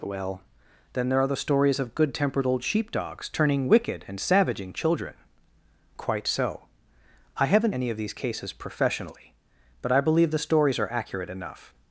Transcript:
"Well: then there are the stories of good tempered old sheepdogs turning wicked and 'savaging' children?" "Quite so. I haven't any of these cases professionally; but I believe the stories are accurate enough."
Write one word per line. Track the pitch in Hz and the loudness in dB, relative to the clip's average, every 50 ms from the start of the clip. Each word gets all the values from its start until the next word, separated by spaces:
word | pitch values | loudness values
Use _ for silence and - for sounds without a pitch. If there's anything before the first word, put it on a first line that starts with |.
| - | -6
"Well: | 98 98 95 95 95 95 92 _ _ _ _ _ _ _ _ _ _ - | -6 -6 -4 -4 -4 -6 -8 _ _ _ _ _ _ _ _ _ _ -4
then | 127 123 127 | -2 0 2
there | 131 135 | 2 2
are | 135 | 2
the | 135 139 | 2 -2
stories | - - - 143 139 143 143 131 - | -4 0 0 2 4 4 2 2 0
of | 131 117 _ | -4 -4 _
good | - 156 143 135 | 0 0 0 2
tempered | - 147 139 - 139 127 | -2 -2 0 0 0 0
old | 127 127 127 - | 2 0 0 -2
sheepdogs | - - 214 214 - - 110 87 82 80 - - - | -2 -2 -2 -2 0 -4 -4 -4 -4 -10 -12 -12 -8
turning | - - 151 147 143 139 131 | -2 0 2 2 2 0 2
wicked | 127 196 233 - - 95 85 - | 4 4 4 4 0 -8 -8 -8
and | - 98 | -10 -10
'savaging' | 95 - - 180 196 185 139 110 - 95 92 - | -8 0 2 4 4 4 2 -2 -4 -6 -10 -8
children?" | - - 160 170 127 101 76 - _ _ _ _ _ _ _ _ _ _ _ _ _ _ _ _ | -2 0 0 0 0 -4 -10 -10 _ _ _ _ _ _ _ _ _ _ _ _ _ _ _ _
"Quite | - - - 110 107 - | -6 -4 -2 -2 -2 -2
so. | - - - 127 104 78 - - _ _ _ _ _ _ _ _ _ - _ _ _ _ | -4 -2 -2 -2 -2 -4 -8 -16 _ _ _ _ _ _ _ _ _ -20 _ _ _ _
I | - 139 | 0 2
haven't | 131 175 214 208 220 | 4 4 4 4 2
any | 175 127 127 120 | 0 0 -2 -2
of | 110 | -2
these | 107 107 104 | -2 -4 -6
cases | - - - 123 110 - - 95 | -4 -4 -4 -4 -4 -4 -8 -10
professionally; | - _ - 98 - - 139 123 - - 95 80 - - - - _ _ _ _ _ _ _ _ _ _ | -10 _ -12 -12 -2 0 0 0 0 -2 -6 -10 -12 -16 -20 -20 _ _ _ _ _ _ _ _ _ _
but | - 123 | 0 2
I | 127 139 | 2 4
believe | 135 156 160 165 165 151 | 4 4 4 4 4 4
the | 151 147 | 2 -4
stories | - - 160 156 151 143 123 - | 0 2 2 4 4 4 2 0
are | 107 92 | -2 -2
accurate | 120 120 107 - - 95 90 87 | -2 -4 -4 -4 -6 -6 -6 -6
enough." | 95 95 90 76 - - - - _ _ _ _ | -6 -8 -8 -10 -10 -14 -20 -20 _ _ _ _